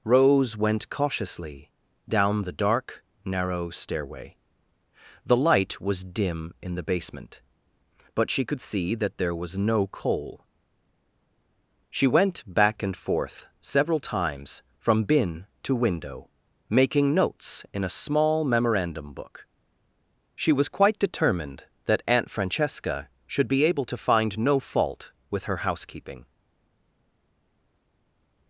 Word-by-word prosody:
Rose 130 0 +5
went 110 0 0
cautiously 90 - -4 0.4
down 105 -1 +2
the 90 -3 -8
dark, 110 +5 0 0.2
narrow 90 -2 -3
stairway. - - -6 0.9
The 125 - +4
light 130 -8 +3
was 100 -2 -2
dim 85 -3 -4
in 90 -1 -6
the 90 - -5
basement 90 +1 -5 0.7
but - - +1
she 135 - +2
could 145 +2 -4
see 95 -5 0
that 105 -3 -3
there 85 -1 -1
was 85 +2 -6
no 105 0 +2
coal. - - -4 1.4
She 135 - +2
went 190 +7 +3
back 105 +3 +3
and 95 -1 -1
forth - - -4
several 150 +2 +2
times 75 - -2
from 110 -1 +2
bin 95 - +1 0.2
to 135 - 0
window, 115 - -2 0.4
making 140 +2 +4
notes - - 0
in 100 -1 -2
a 95 - +1
small 155 +1 +2
memorandum 100 - 0
book. - - -15 0.9
She - - +2
was 145 -1 +3
quite 200 +5 +3
determined 85 - -1 0.2
that - - +2
Aunt 120 -1 +3
Francesca 95 - -1 0.2
should 140 - 0
be 135 +2 +3
able 155 -4 +2
to 120 - -4
find 110 -2 +2
no 135 +5 +3
fault - - -3 0.2
with - - -4
her - - -3
housekeeping. 65 -3 -5
110 Hz, 125 wpm, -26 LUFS, 90-135 Hz, 1.4 s, Rose